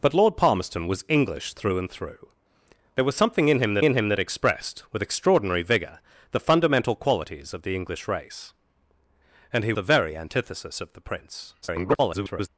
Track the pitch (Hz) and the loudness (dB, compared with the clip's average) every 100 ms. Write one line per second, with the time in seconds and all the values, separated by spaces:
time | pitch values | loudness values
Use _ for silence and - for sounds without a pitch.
0 | 143 180 214 - 170 98 - 87 85 95 | 2 4 4 4 4 4 0 -4 -4 -4
1 | - 156 113 71 - - 104 92 90 - | 2 2 2 -2 -10 -4 -2 -2 -4 -10
2 | 80 - - _ _ _ _ _ _ - | -12 -12 -20 _ _ _ _ _ _ 0
3 | 131 - 226 - 151 143 113 101 151 127 | 0 2 2 4 4 4 2 4 4 4
4 | 104 101 90 - 123 - - - - 107 | 2 0 -2 0 0 0 -8 -14 -10 -6
5 | 101 - 185 185 98 87 85 113 80 - | -4 0 2 4 2 -2 2 0 0 -16
6 | _ _ _ 120 - 165 160 135 123 110 | _ _ _ -4 2 4 4 2 0 -2
7 | - 107 73 73 71 90 95 92 87 85 | 0 0 -2 -12 -12 -10 -4 -4 -4 -8
8 | - 92 - - - _ _ _ _ _ | -4 -6 -6 -18 -20 _ _ _ _ _
9 | _ _ _ _ _ 120 107 107 95 147 | _ _ _ _ _ -4 -2 -2 2 2
10 | 82 78 78 131 - - 80 - - - | 2 -6 -4 -4 -4 -12 -12 -12 -14 -16
11 | - 90 _ - - _ - 87 92 113 | -10 -10 _ -20 -20 _ -8 -6 -2 0
12 | 117 90 98 104 98 | 0 -2 -6 -6 -8